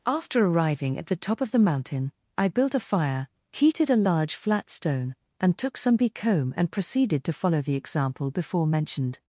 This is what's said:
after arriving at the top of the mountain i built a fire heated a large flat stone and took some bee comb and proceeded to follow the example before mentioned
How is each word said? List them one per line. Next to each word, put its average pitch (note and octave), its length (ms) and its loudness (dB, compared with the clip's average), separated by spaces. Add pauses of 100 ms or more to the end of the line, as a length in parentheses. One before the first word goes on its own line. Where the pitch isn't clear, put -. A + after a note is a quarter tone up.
after C4 360 0
arriving D#3 540 2
at E3 100 -8
the F#3 80 0
top - 260 -4
of B3 100 -4
the B3 80 2
mountain C#3 520 0 (240)
i G3 120 2
built C4 280 0
a B3+ 60 0
fire C#3 480 -2 (240)
heated D4+ 380 2
a A#3+ 80 4
large E3+ 360 2
flat - 360 -2
stone C3 440 -4 (280)
and F3+ 160 2
took C4 180 -4
some A#3+ 220 2
bee B3 100 2
comb E3+ 480 0
and - 160 0
proceeded G3+ 540 0
to D#3+ 80 -2
follow E3+ 260 0
the C#3 160 -2
example C3+ 540 -4
before E3+ 360 -2
mentioned D3+ 540 -2 (180)